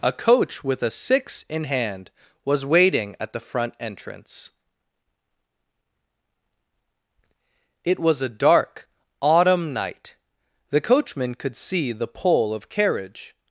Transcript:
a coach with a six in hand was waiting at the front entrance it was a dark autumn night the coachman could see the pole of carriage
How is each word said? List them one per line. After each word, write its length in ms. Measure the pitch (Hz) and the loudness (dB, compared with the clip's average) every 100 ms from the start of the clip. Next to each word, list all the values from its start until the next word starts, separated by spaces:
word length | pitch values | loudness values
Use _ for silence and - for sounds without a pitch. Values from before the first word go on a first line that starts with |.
a 80 | 127 | -2
coach 520 | - - 254 190 - | 0 4 4 4 -4
with 180 | 135 131 | -4 -2
a 80 | 117 | -2
six 560 | - - 262 - - - | -2 0 0 0 -8 -6
in 180 | 160 | -8
hand 440 | 143 135 113 95 95 _ _ _ | -4 -4 -4 -6 -14 _ _ _
was 220 | - 143 | -2 -2
waiting 500 | 135 165 185 139 104 98 | 2 4 4 2 -4 -8
at 140 | 110 | -8
the 60 | 117 | -8
front 360 | - 127 117 _ | -6 -4 -4 _
entrance 720 | 113 98 - 98 - - - _ _ _ _ _ _ _ _ _ _ _ _ _ _ _ _ _ _ _ _ _ _ _ _ _ _ _ _ _ _ _ _ _ | -10 -10 -14 -16 -14 -12 -12 _ _ _ _ _ _ _ _ _ _ _ _ _ _ _ _ _ _ _ _ _ _ _ _ _ _ _ _ _ _ _ _ _
it 160 | 170 180 | -2 2
was 220 | 160 139 | 2 2
a 80 | 131 | -2
dark 580 | 107 143 165 - - - _ _ _ | 2 6 6 2 -12 -20 _ _ _
autumn 520 | 147 165 180 180 165 | 2 4 4 2 0
night 420 | 120 95 - - _ _ _ _ _ _ | -4 -6 -8 -18 _ _ _ _ _ _
the 100 | 147 | -2
coachman 540 | - 277 - 143 123 | 4 2 2 -6 -6
could 200 | 120 135 | -4 -8
see 360 | 117 - 190 131 | -6 -4 -2 -2
the 160 | 110 113 | -4 -6
pole 460 | - 180 151 110 | -2 2 2 2
of 160 | 107 - | -4 -6
carriage 680 | - 208 117 95 - - _ _ | -2 0 0 -8 -14 -20 _ _